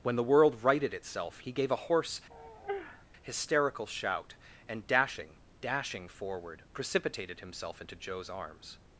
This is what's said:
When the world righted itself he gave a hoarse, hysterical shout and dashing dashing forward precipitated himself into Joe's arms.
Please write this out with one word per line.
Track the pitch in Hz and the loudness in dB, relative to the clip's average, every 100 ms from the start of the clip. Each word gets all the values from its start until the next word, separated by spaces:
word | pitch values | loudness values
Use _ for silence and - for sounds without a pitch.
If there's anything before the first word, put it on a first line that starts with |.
When | 123 | 2
the | 120 120 | 0 6
world | 143 151 113 | 8 8 6
righted | 120 147 127 | 4 4 2
itself | 92 - 101 85 - | -2 -6 -6 -6 -6
he | 131 | -6
gave | 123 135 | -2 2
a | 123 | 0
hoarse, | - 165 160 - - - - 440 370 392 320 - - - | 4 2 2 -10 -12 -18 -18 -12 -6 -6 -6 -18 -20 -16
hysterical | - - - 151 143 - 107 | -8 -6 2 2 2 -2 -8
shout | - 104 87 - - - - - | -4 -2 -2 -6 -20 -20 -20 -10
and | 113 104 | -10 2
dashing | 127 135 - 78 80 - - | 2 2 -4 -12 -16 -20 -10
dashing | 123 139 135 101 90 | -4 -4 -4 -10 -12
forward | - 98 92 85 80 - | -10 -8 -6 -8 -14 -14
precipitated | - 131 180 156 - 90 87 | -8 -2 -2 -2 -8 -10 -12
himself | 92 - 85 - | -12 -10 -10 -10
into | 87 90 | -16 -14
Joe's | - 92 90 | -8 -8 -8
arms. | 95 80 78 - - - | -10 -10 -12 -18 -18 -20